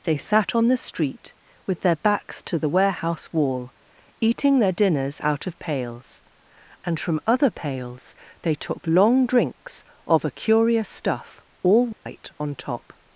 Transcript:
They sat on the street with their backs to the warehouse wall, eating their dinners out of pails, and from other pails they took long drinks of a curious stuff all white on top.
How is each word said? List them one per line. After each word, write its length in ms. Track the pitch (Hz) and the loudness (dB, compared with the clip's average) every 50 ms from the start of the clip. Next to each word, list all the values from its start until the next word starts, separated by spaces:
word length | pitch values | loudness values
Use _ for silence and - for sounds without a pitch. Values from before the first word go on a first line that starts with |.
| _ | _
They 140 | 165 156 | -2 -2
sat 400 | 143 - - 208 214 202 - - | -2 -2 0 0 0 0 2 0
on 120 | 233 226 | 0 2
the 100 | 233 254 | 2 2
street 560 | 247 - - - - 160 135 - - - - - _ _ _ _ _ _ | 0 -2 -8 -2 -2 -2 -2 -2 -8 -18 -20 -20 _ _ _ _ _ _
with 160 | - 185 - | -6 -4 0
their 160 | - 180 165 | 2 0 0
backs 440 | - - 208 208 - - - - - - | 2 2 0 0 0 -4 -12 -14 -12 -6
to 140 | - - | -4 -2
the 120 | 151 156 147 | -2 0 2
warehouse 640 | 156 185 196 196 180 - - 165 165 - - - - | 2 2 2 2 0 -2 -4 -4 -4 -4 -8 -4 0
wall, 400 | 160 147 135 131 127 123 123 _ _ _ _ _ _ _ _ _ _ | 0 0 0 0 -4 -6 -10 _ _ _ _ _ _ _ _ _ _
eating 380 | 226 220 233 - - 277 277 262 | 0 0 0 2 2 2 4 4
their 120 | 220 185 | 4 2
dinners 480 | 180 - 208 196 170 139 135 139 139 - | 2 2 2 2 2 2 0 -4 -4 -2
out 260 | - 151 147 139 - | -2 -2 0 0 -4
of 140 | 180 165 _ | -8 -8 _
pails, 640 | - - 151 135 123 120 117 120 - - - - _ _ _ _ _ _ _ - - - - _ - | -6 -4 -4 -2 -4 -6 -8 -12 -14 -18 -20 -20 _ _ _ _ _ _ _ -20 -20 -20 -20 _ -4
and 120 | 175 170 | -4 -4
from 220 | - - - 160 156 _ | -2 -2 -2 -2 -2 _
other 240 | - 240 254 294 240 | 0 2 2 2 0
pails 640 | - - - 147 135 131 123 123 123 131 - - - - - - - _ | 0 -2 -6 -4 -4 -4 -6 -8 -10 -14 -16 -20 -20 -20 -20 -20 -20 _
they 120 | - 165 151 | -2 -2 -2
took 280 | - - - 165 - - | -2 -2 -6 -6 -4 -2
long 400 | 165 160 180 196 226 247 262 262 | 2 4 4 6 6 4 4 2
drinks 580 | 233 254 247 175 127 - _ _ - - - - _ _ _ _ | 4 2 2 2 2 -4 _ _ -16 -16 -16 -18 _ _ _ _
of 160 | - 165 151 - | 2 2 2 2
a 80 | 147 | -2
curious 560 | _ - - - 220 226 226 233 233 226 214 | _ -4 0 2 4 4 4 2 2 0 -2
stuff 560 | - - - - 196 139 120 - - - - _ _ _ _ - | -4 -10 -6 -4 -4 -4 -4 -8 -16 -20 -20 _ _ _ _ 2
all 240 | 180 202 240 247 | 4 4 4 2
white 420 | 240 220 _ _ - 123 _ - - _ _ | 0 -6 _ _ -14 -14 _ -16 -18 _ _
on 140 | 151 147 143 | -6 -6 -6
top. 400 | - - - 127 - _ _ - _ _ _ _ | -6 -6 -6 -6 -6 _ _ -20 _ _ _ _